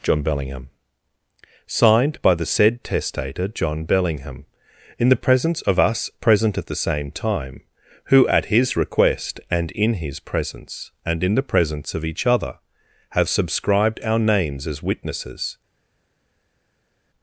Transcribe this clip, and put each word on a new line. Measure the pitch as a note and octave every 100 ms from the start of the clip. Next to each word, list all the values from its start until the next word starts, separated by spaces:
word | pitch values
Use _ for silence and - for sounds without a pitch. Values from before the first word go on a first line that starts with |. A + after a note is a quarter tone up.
"JOHN | - D#2
BELLINGHAM. | D2 C#2+ C2+ C2 B1+ _ _ _ _ _ _ _ _ _ _
"Signed | - A2+ A2 C#3+ -
by | G2
the | E2+ E2
said | - G#2+ A#2+
testator | - F2 - - C2+ C2+ G2
John | - D#2+ D#2
Bellingham | D#2+ F#2+ F2+ D2 C2+ C2 - _ _ _ - -
in | B2
the | B2+
presence | - B2+ D#3+ E3+
of | - F2+
us | E2+ - - _
present | - G#2 A2 F#2+
at | -
the | D#2+
same | - D2+ D2
time | - A2 F#2 C2+ C#2 _ _ _ -
who | - C3+ -
at | F2 -
his | A2 B2+
request | - D2+ - F#2 C#2 - - _
and | F2 E2+
in | - A2
his | G#2 D#2 C2+
presence | - E2 D2 A#1+ A#1 - - _
and | - E2
in | F#2
the | A2+
presence | - F#2+ D#2 D2 -
of | E2 D#2+
each | D#2+ B2
other | B2 C2 - _ _ _ _ _
have | F#2 E2+
subscribed | - F2 - - G2+ A2 A2
our | A2+ A2+
names | A2 G#2 D#2+ C#2 D#2
as | C#2+
witnesses. | F2 F#2 D#2+ - - A1+ - - _ _ _ _ _ _ _ _ _ _ _ _ _ _ _ _